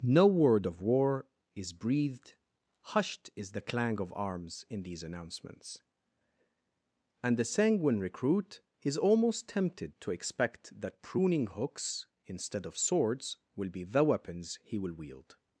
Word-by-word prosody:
No 145 +10 +8
word 150 - +7
of 90 0 -4
war 135 +5 +3 0.3
is 90 -3 -8
breathed; 130 +7 -2 0.5
hushed - - -2
is 100 -2 -9
the 100 -1 -6
clang 120 -3 -1
of 90 -2 -6
arms 90 -4 -6
in 105 -3 -7
these 85 -2 -10
announcements; 85 +1 -11 1.4
and 125 -1 +2
the 120 - +2
sanguine 180 - +4
recruit 150 - -1 0.2
is 145 +1 -1
almost 225 +4 +4
tempted 185 -4 -3
to - - -7
expect - - -3
that - - -9
pruning 175 -8 +2
hooks, 100 -1 -5 0.2
instead - - -6
of - - -8
swords, - - +1 0.2
will 100 -1 -4
be 90 +1 -9
the 120 +11 +4
weapons 85 - -1
he 110 - -5
will 95 -3 -5
wield. 70 -5 -15
115 Hz, 140 wpm, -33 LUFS, 90-150 Hz, 1.4 s, No